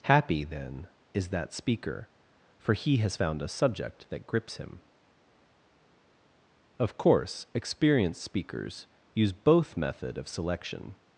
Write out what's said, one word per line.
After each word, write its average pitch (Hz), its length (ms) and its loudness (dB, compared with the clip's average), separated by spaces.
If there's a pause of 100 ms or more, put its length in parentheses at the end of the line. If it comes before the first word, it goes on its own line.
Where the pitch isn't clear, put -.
Happy, 139 400 4
then, 71 440 -8 (260)
is 92 160 -2
that 90 240 -4
speaker, - 560 -4 (480)
for - 160 2
he 139 240 2
has 107 200 0
found 78 260 0
a 73 60 -6
subject - 640 -2
that - 180 -10
grips - 300 -4
him. - 240 -14 (2000)
"Of - 180 0
course, 101 560 2
experienced 120 720 2
speakers - 640 -8 (260)
use 107 200 4
both 156 420 4
method 67 420 -4
of 69 120 -8
selection. - 680 -6 (220)